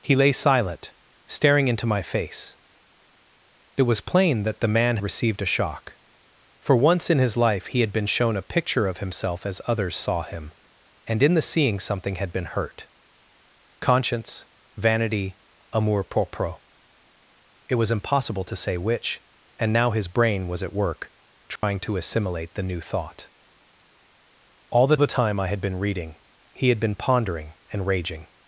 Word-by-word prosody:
He 140 - +4
lay 135 +1 +6
silent, 125 - +2 0.3
staring 145 -2 +4
into 120 -2 0
my 105 -3 0
face. 85 - -3 1.2
It 135 - +5
was 120 -4 +3
plain 170 - +2
that 110 0 -3
the 120 - +1
man 115 +2 +2
received 105 +1 0
a 100 - -3
shock. - - -2 0.6
For 135 - +4
once 165 +8 +4
in 165 - +4
his 125 -4 +2
life 115 -5 +2
he 125 - 0
had 110 -3 +1
been 110 0 -2
shown 115 +1 +2
a 95 - -5
picture 155 - 0
of 95 -1 -5
himself 95 0 -2
as 95 -1 -1
others 105 -7 -1
saw - - 0
him, 80 -1 -12 0.5
and 115 +2 0
in 150 +5 +6
the 165 - +4
seeing 135 -11 +3
something 95 -1 -1
had 95 -2 -5
been 90 - -4
hurt - - -7 0.9
conscience, 125 -2 +1 0.3
vanity, 110 -4 0 0.3
amour 105 -2 +1
propre - - -3 1.1
it - - +1
was 115 -2 +2
impossible 115 -2 0
to 95 - -7
say 90 - +3
which, 110 +7 -2 0.4
and 110 - 0
now 120 +2 +3
his 110 -3 -1
brain 100 -1 +1
was 90 +2 -1
at 95 - -7
work, 100 0 -3 0.4
trying 100 -2 -3
to 105 0 -4
assimilate 90 -3 0
the 100 - -4
new 90 -2 -5
thought. - - -7 1.4
All 120 +2 +5
the 155 +1 +5
the 145 0 +4
time 110 -7 0
I 95 - -1
had 100 +1 -4
been 95 -1 -4
reading, 90 -5 -4 0.4
he 130 - 0
had 120 -3 +3
been 110 -2 0
pondering 90 -9 -1 0.2
and 100 -2 -4
raging. 85 -4 -3
105 Hz, 165 wpm, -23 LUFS, 95-120 Hz, 1.4 s, lay